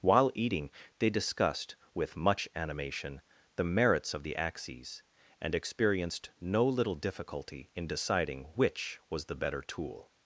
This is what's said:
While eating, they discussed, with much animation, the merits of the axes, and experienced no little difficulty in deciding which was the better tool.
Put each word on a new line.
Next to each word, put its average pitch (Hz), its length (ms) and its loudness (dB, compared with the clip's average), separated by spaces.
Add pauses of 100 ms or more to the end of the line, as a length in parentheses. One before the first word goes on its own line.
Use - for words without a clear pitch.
While 123 340 8
eating, 98 340 0 (300)
they 113 100 6
discussed, - 640 0 (180)
with 80 220 -2
much 92 400 2
animation, 73 680 -6 (340)
the 90 80 0
merits 90 500 4
of 73 100 -8
the 73 120 -6
axes, 69 680 -6 (400)
and 80 140 0
experienced 92 760 0 (100)
no 101 260 2
little 123 300 0
difficulty 73 800 -8
in 85 120 -4
deciding 78 580 -2 (100)
which - 440 0 (100)
was 80 160 -4
the 78 100 -6
better 71 260 -4
tool. - 500 -10 (140)